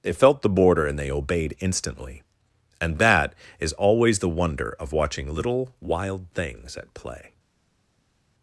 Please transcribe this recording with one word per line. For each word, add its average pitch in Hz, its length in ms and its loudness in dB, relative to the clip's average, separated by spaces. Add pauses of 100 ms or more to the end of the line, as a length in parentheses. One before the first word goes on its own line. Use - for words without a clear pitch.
They 95 120 -2
felt 139 280 4
the 110 80 2
border 90 380 6
and 71 100 -2
they 71 140 -4
obeyed 76 480 -2
instantly - 640 -6 (580)
and 80 160 -2
that 95 380 4 (240)
is - 140 -4
always 110 460 2
the 92 80 -2
wonder 80 520 -2
of 73 120 -10
watching 73 400 -2
little 123 500 -4
wild 92 520 -6
things 67 440 -8
at - 160 -16
play. - 400 -16 (1080)